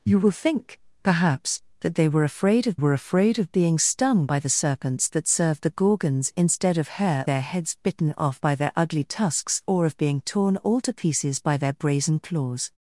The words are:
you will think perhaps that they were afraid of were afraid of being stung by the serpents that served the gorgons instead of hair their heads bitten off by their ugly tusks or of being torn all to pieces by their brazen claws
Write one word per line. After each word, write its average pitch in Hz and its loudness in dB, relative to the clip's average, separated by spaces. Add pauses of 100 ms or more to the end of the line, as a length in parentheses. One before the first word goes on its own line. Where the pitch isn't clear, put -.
you 202 4
will 196 4
think - -4 (240)
perhaps 170 0 (200)
that 170 -2
they 160 4
were 151 2
afraid 202 0
of 196 -4
were 143 2
afraid 190 0
of 180 -2
being 170 2
stung 226 2
by 143 0
the 143 -4
serpents 135 -2
that 156 -2
served 160 0
the 165 0
gorgons 170 0
instead 175 0
of 156 -2
hair 160 -2
their 135 -2
heads 160 -6
bitten 160 -2
off 143 -2
by 147 0
their 143 -2
ugly 160 0
tusks - -4
or 180 2
of 156 -2
being 143 0
torn 196 0
all 220 0
to 247 -4
pieces 143 -2
by 147 0
their 139 -2
brazen 147 0
claws 131 -6 (220)